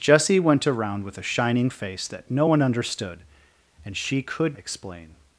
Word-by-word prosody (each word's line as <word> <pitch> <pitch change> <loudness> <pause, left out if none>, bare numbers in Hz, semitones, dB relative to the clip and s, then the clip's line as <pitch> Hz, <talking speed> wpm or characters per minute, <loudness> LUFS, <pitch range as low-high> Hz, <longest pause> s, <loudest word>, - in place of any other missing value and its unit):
Jessie 155 +6 +6
went 150 -5 +4
around 110 -8 -1
with 100 0 -12
a - - -13
shining 120 +1 +1
face 95 -7 -7
that - - -14
no 145 +5 +3
one 155 -3 +5
understood 110 -8 -3 0.6
and 100 -3 -10
she 135 +10 -1
could 160 +1 -3
explain. 85 -3 -11
120 Hz, 165 wpm, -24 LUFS, 100-145 Hz, 0.6 s, Jessie